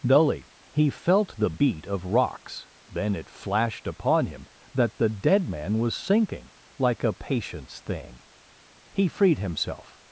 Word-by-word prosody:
Dully 145 +4 +5 0.3
he 150 -1 +4
felt 190 +7 +2
the - - +1
beat 135 - 0
of 100 -2 -4
rocks. 120 +7 -1 0.2
Then 105 -1 -2
it - - -9
flashed 110 +3 -2
upon - - +2
him - - -13 0.3
that 120 -4 +1
the 115 - +3
dead 175 - +2
man 100 +9 -2
was 115 0 +1
sinking 210 +2 0 0.3
like 125 -3 +1
a 115 -3 +2
patience 125 -5 -5
thing. - - -8 0.7
He 195 -1 +2
freed 185 -3 +4
himself. 90 -6 -4
120 Hz, 150 wpm, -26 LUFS, 105-150 Hz, 0.7 s, Dully